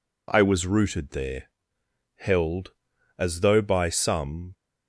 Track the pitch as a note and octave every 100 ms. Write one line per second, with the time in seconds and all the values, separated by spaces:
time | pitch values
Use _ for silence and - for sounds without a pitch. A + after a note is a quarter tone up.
0 | _ _ - G#2+ G2 F#2 F2+ G#2 G2+ F#2
1 | C#2+ C#2+ C2 C2 - _ _ _ _ _
2 | _ _ - F#2 D#2+ F2+ F#2 _ _ _
3 | _ - F2+ E2+ G2+ G#2+ G2+ F#2 F2 -
4 | - F2+ C#2+ D#2+ F2+ G2 _ _